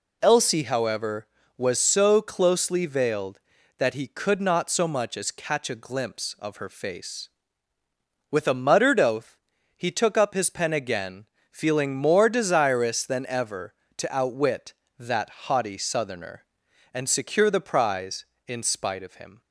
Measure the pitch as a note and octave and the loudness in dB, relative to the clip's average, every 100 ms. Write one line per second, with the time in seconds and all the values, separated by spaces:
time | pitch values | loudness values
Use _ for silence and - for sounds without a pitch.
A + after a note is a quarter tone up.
0 | _ _ F#3 A#3 A3+ D#3+ B2+ A#2+ A2+ A2 | _ _ 6 6 4 -2 -2 0 0 -2
1 | A2 G#2+ - _ _ - B2+ B2 - G3 | -4 -6 -10 _ _ -2 0 2 2 4
2 | G3+ G#3+ G#3+ - F3+ F3+ - F3+ E3+ C3+ | 6 4 2 2 2 4 0 -2 -2 0
3 | B2 G#2 F#2+ G2+ _ _ _ _ B2+ C3+ | 0 -2 -6 -12 _ _ _ _ -2 -2
4 | C3+ - G3 G3+ G3 E3+ - - E3+ C#3 | -10 -4 -2 0 2 0 0 -2 0 -2
5 | A#2 - G#2 - - D3 - A#2 - C3 | -4 -6 -8 -10 -4 -4 -4 -12 -6 -6
6 | A#2 - - - G#2 - G2 - G#2 F2+ | -6 -8 -10 -8 -12 -10 -14 -8 -10 -8
7 | - - - _ _ _ _ _ _ _ | -12 -14 -16 _ _ _ _ _ _ _
8 | _ _ _ D3+ D3 B2+ C3+ F3+ C4 A#3 | _ _ _ -2 0 0 4 4 6 4
9 | C3 A2 - _ _ _ _ _ F3 - | 2 0 -10 _ _ _ _ _ -6 0
10 | A3+ A3 G#3 F#3+ F3+ - E3 D#3 B2 G#2+ | 2 2 2 0 -4 -2 -2 0 -2 -4
11 | F#2+ F#2+ - _ _ - D#3 D3+ C#3 C3+ | -4 -12 -20 _ _ -4 0 2 0 0
12 | D3 F3+ A3 A#3+ G3+ E3+ C#3+ B2 A#2 A2+ | 4 6 6 2 2 4 4 2 0 -2
13 | - C3 C3+ B2+ A2+ G2 F2 _ _ - | -4 -4 -2 -4 -4 -8 -12 _ _ -10
14 | - C3+ C3 B2+ C#3 G#2 - _ _ _ | -4 -2 -2 0 0 0 -10 _ _ _
15 | A#2+ A2+ - - - C3 G#2+ G2 - B2 | -4 -2 -2 -12 -2 -2 -2 -8 -4 -4
16 | G#2 F2+ F2 - _ _ _ _ _ B2+ | -4 -8 -14 -16 _ _ _ _ _ -8
17 | C3 - - - G#3+ F#3+ - D3 A2+ F#2+ | -4 -4 -2 2 2 2 0 0 2 -2
18 | F#2+ - _ _ - A#2+ A2+ - G#2 F#2+ | -8 -12 _ _ -10 -6 -4 -4 -4 -6
19 | F#2 - F2 G#2 _ | -12 -18 -20 -20 _